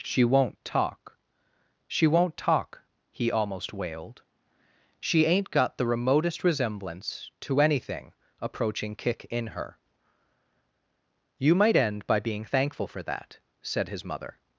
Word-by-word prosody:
She 125 - +3
won't 130 0 +4
talk. - - -3 0.7
She 160 - +4
won't 170 +1 +3
talk," - - 0 0.3
he 115 -1 0
almost 100 -4 -2
wailed. 85 -5 -8 0.8
"She 160 -1 +4
ain't 190 +5 +2
got 130 - +2
the 125 - 0
remotest 135 +8 +2
resemblance 105 - -2
to 140 0 +1
anything 150 -4 +1 0.3
approaching 105 -1 -3
kick 120 +2 -3
in 120 -1 -2
her." - - -9 1.6
"You 150 +6 +5
might 210 +4 +6
end 105 -5 +1
by 105 - +4
being 110 0 -4
thankful 135 +5 0
for - - -9
that," - - -7 0.2
said - - -2
his - - -7
mother. - - -8
125 Hz, 130 wpm, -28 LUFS, 105-155 Hz, 1.6 s, might